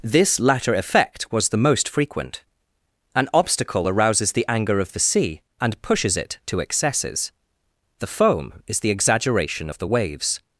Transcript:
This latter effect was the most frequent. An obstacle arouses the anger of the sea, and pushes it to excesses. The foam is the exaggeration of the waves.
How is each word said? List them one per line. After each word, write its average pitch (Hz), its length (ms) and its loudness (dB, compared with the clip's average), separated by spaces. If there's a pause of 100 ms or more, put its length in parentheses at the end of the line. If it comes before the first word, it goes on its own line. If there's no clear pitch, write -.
This 147 360 4
latter 123 340 2
effect - 580 0
was 113 180 0
the 110 120 0
most 143 260 2
frequent. 78 540 -4 (720)
An 127 220 0
obstacle 120 520 2
arouses 107 460 2
the - 160 -2
anger 110 320 0
of 92 140 -4
the - 120 -2
sea, 104 360 -2 (180)
and 117 220 -2
pushes 117 340 0
it - 300 -6
to - 140 -2
excesses. - 760 -4 (640)
The 120 80 -6
foam 107 460 0 (120)
is - 140 -6
the 107 120 0
exaggeration 101 800 0
of 76 120 -10
the 90 80 -4
waves. 92 560 -4 (180)